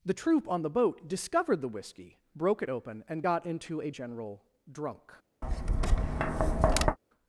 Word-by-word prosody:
The 190 - +1
troop 320 -3 +3
on 180 -2 +1
the 155 - 0
boat 190 -3 +2
discovered 255 - +2
the 135 - -2
whiskey, 100 -6 -12 0.2
broke 185 +7 +2
it - - -2
open, 115 -3 -6
and 160 -1 -5
got 175 0 +2
into 165 -1 -4
a 150 - -4
general 115 -7 -9 0.3
drunk. 150 0 -8
155 Hz, 140 wpm, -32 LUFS, 120-180 Hz, 0.3 s, troop